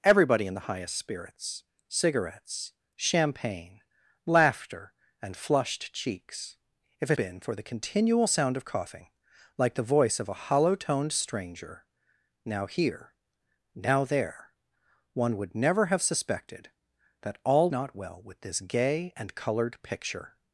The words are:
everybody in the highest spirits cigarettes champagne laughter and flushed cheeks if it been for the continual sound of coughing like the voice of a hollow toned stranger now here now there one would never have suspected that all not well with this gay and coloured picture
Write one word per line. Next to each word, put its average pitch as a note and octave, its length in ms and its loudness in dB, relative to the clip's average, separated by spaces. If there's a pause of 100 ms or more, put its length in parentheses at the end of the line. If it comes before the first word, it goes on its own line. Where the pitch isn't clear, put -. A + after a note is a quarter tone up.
everybody C3 440 6
in F#2 80 -4
the - 120 -8
highest F#2 280 -6
spirits - 680 -10 (240)
cigarettes - 840 -2 (220)
champagne G#2+ 840 -2 (440)
laughter D3 680 4 (280)
and F#2+ 160 -10
flushed - 560 -2
cheeks - 640 -8 (420)
if C#3 120 -2
it C#3+ 80 4
been F#2 240 -4
for A2 160 -6
the G#2 80 -12
continual A3 640 2
sound C3 300 0
of - 80 -8
coughing F2 440 -8 (480)
like B2 180 2
the B2 180 0
voice C3+ 260 4
of G2 80 -4
a - 200 -10
hollow D#3 280 4
toned D3+ 380 -2
stranger F2+ 720 -6 (580)
now G2+ 220 -2
here - 480 -2 (600)
now C3+ 300 2
there B2+ 480 -4 (640)
one A#2+ 240 0
would G2 180 -8
never F3+ 300 2
have F3+ 160 0
suspected - 680 -4 (520)
that G#2 240 -8
all D#3 260 6
not C3+ 260 -4
well F2+ 280 -10
with F#2+ 160 -18
this F#2 200 -6
gay C#3 560 0
and G#2 200 -10
coloured A#2 480 -2
picture - 560 -10 (140)